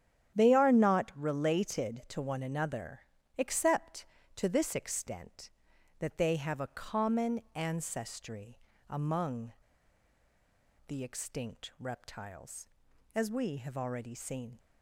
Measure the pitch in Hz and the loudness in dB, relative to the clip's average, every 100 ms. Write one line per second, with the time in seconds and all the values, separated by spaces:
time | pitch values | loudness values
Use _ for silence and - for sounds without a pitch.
0 | _ _ _ 202 226 262 277 233 208 190 | _ _ _ 6 8 10 10 8 8 6
1 | - 143 151 143 156 165 202 - 113 117 | 2 -2 -2 2 2 2 0 -2 -4 -6
2 | - - 135 135 131 143 156 127 85 135 | -8 -6 -4 -4 -4 -2 -2 -4 -8 -14
3 | _ _ _ - 262 - 330 320 - - | _ _ _ -6 -2 2 4 2 -2 -18
4 | - _ _ - 190 226 320 - - - | -18 _ _ -4 0 2 0 -4 -6 -8
5 | - 92 - - - _ _ _ _ _ | -8 -10 -12 -18 -20 _ _ _ _ _
6 | 160 - 165 165 151 143 135 - - 214 | -8 0 2 2 -2 -4 -6 -8 -4 0
7 | 220 226 233 233 - - 165 165 - 135 | 2 2 0 -2 -6 -6 -4 -2 -4 -6
8 | 113 - - 107 104 117 _ _ - 143 | -8 -12 -10 -12 -12 -20 _ _ -10 -4
9 | 147 160 165 120 117 - _ _ _ _ | -2 0 -2 -4 -8 -14 _ _ _ _
10 | _ _ _ _ _ _ _ _ - 143 | _ _ _ _ _ _ _ _ -10 -8
11 | 127 - - 147 117 - - _ 127 120 | -6 -10 -8 -8 -8 -10 -18 _ -10 -10
12 | - - 101 87 - - - _ _ _ | -12 -14 -12 -14 -14 -16 -16 _ _ _
13 | _ 220 220 240 233 143 131 131 127 123 | _ -4 -2 -2 -2 -4 -6 -4 -4 -4
14 | 117 123 - 131 165 123 _ _ | -8 -12 -8 -8 -8 -14 _ _